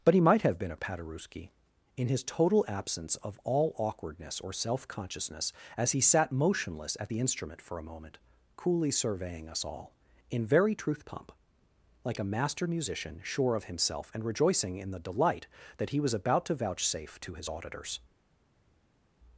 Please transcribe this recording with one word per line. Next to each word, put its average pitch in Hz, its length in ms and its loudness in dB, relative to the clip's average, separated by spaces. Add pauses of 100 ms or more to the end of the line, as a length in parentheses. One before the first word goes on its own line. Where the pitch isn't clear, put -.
But 170 100 8
he 185 80 8
might 185 200 8
have 98 160 4
been 90 140 -4
a 76 60 -8
Paderewski 82 720 -8 (480)
in 123 100 0
his 123 160 2
total 190 440 4
absence 95 500 -4
of 104 260 -8
all 143 340 2
awkwardness 85 600 -4
or 95 140 -8
self 123 340 -2
consciousness - 640 -8 (240)
as 117 160 0
he 139 80 2
sat 156 320 6
motionless 131 680 0
at 101 120 -4
the 110 100 -2
instrument 110 420 -2
for 87 180 -8
a 80 40 -8
moment, 80 360 -12 (360)
coolly 165 360 2
surveying 87 580 -2
us - 160 -6
all, - 280 -10 (360)
in 117 160 0
very 180 300 6
truth - 300 -2
pump - 260 -12 (760)
like 120 140 -2
a - 20 0
master 117 460 0
musician 98 520 -4
sure 127 340 0
of 104 100 -2
himself - 500 -4
and 113 80 -4
rejoicing 113 540 2
in 98 140 -6
the 92 80 -6
delight 104 460 0 (320)
that 107 120 -2
he 143 100 0
was 143 140 2
about 120 320 2
to 170 100 0
vouchsafe 90 640 -2
to - 140 -10
his 80 160 -8
auditors. - 520 -8 (1400)